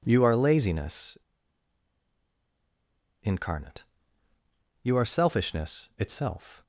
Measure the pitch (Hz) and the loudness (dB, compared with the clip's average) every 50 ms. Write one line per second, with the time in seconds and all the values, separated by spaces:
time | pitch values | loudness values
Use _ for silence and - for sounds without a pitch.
0 | - 110 117 123 123 117 117 120 131 147 156 160 117 98 82 80 73 80 - - | 2 4 4 6 6 6 4 4 4 4 4 4 2 0 0 -2 -4 -6 -8 -8
1 | - - - - _ _ _ _ _ _ _ _ _ _ _ _ _ _ _ _ | -10 -12 -14 -18 _ _ _ _ _ _ _ _ _ _ _ _ _ _ _ _
2 | _ _ _ _ _ _ _ _ _ _ _ _ _ _ _ _ _ _ _ _ | _ _ _ _ _ _ _ _ _ _ _ _ _ _ _ _ _ _ _ _
3 | _ _ _ _ - 107 95 90 - - 85 76 67 67 - - - _ _ _ | _ _ _ _ -4 -2 -2 -2 -2 -6 -6 -6 -8 -12 -18 -20 -20 _ _ _
4 | _ _ _ _ _ _ _ _ _ _ _ _ _ _ _ _ _ 127 127 123 | _ _ _ _ _ _ _ _ _ _ _ _ _ _ _ _ _ 0 2 2
5 | 120 - - - 175 170 - 110 - - - 82 78 - - - - - _ - | 2 0 0 2 0 2 0 -2 -4 -2 -6 -6 -6 -6 -8 -10 -12 -14 _ -6
6 | 107 - - - 147 107 - - - - - - _ | -4 -4 -4 -6 -4 -6 -6 -10 -16 -20 -20 -20 _